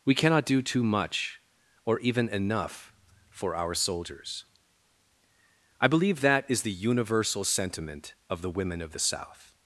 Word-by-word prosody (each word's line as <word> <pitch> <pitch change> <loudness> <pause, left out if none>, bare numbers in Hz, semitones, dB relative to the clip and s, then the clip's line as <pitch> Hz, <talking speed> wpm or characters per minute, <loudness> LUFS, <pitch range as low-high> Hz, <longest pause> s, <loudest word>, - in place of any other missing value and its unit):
We 135 - +5
cannot 155 +1 +5
do 135 -1 +3
too 125 -1 0
much, 105 -6 -1 0.4
or 115 0 +1
even 120 -1 +1
enough, 105 +2 -3 0.4
for 105 - -5
our 85 0 -3
soldiers. 85 0 -3 1.3
I - - +7
believe 170 0 +3
that 140 -1 +5
is 125 -4 +2
the 110 - -3
universal 110 0 0
sentiment 80 -7 -2 0.2
of 95 -3 -5
the 90 - -4
women 90 -2 -4
of 80 -1 -10
the - - -12
South. - - -2
110 Hz, 150 wpm, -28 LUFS, 90-125 Hz, 1.3 s, I